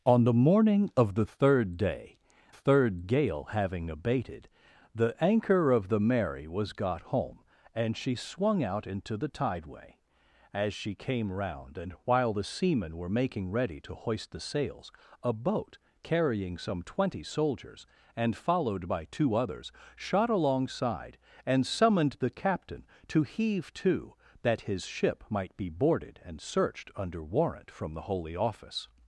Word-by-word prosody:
"On 125 -1 +8
the 125 +1 +6
morning 200 - +7
of 115 -6 +5
the 110 0 +1
third 125 -11 +4
day, - - -3 0.4
third 125 -11 +4
gale 125 +9 0
having 95 -5 -2
abated, 115 - -3 0.5
the 115 +1 +2
anchor 185 - +5
of 105 -6 +3
the 110 - +3
'Mary' 105 - +1
was 95 +2 -3
got - - -3
home - - -3 0.3
and 115 0 -1
she 130 -2 -2
swung 195 - 0
out 105 -2 -3
into 100 +3 -6
the 155 - -2
tideway. 85 - -6 0.6
As 100 0 -1
she 105 0 -6
came 115 -3 -3
round 80 -9 -7
and 90 +2 -8
while 125 -2 +4
the 100 -1 -3
seamen 145 - -1
were 90 +1 -7
making 110 -4 -1
ready 105 - -1
to - - -12
hoist - - -5
the - - -11
sails, - - -5 0.3
a 120 - 0
boat 110 +1 -3 0.2
carrying 110 - 0
some 95 0 -5
twenty 195 - -2
soldiers, 150 -6 -3 0.3
and 115 -1 0
followed 135 - 0
by 80 -3 -3
two - - +1
others, - - -2 0.2
shot 210 +6 +2
alongside 135 - 0 0.3
and 130 0 +3
summoned 180 - +4
the 125 -2 +1
captain 190 -2 -3 0.2
to 160 -2 +4
heave 210 +1 -2
to, 185 -2 0 0.3
that 115 -3 +2
his 95 -4 -4
ship - - -1
might 100 -4 -4
be 100 -4 -5
boarded 80 - 0
and - - -13
searched - - -2
under 90 -4 -7
warrant 75 - -1
from 80 - -8
the 80 - -9
Holy 85 -4 -4
Office. 90 - -3
115 Hz, 155 wpm, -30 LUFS, 95-140 Hz, 0.6 s, On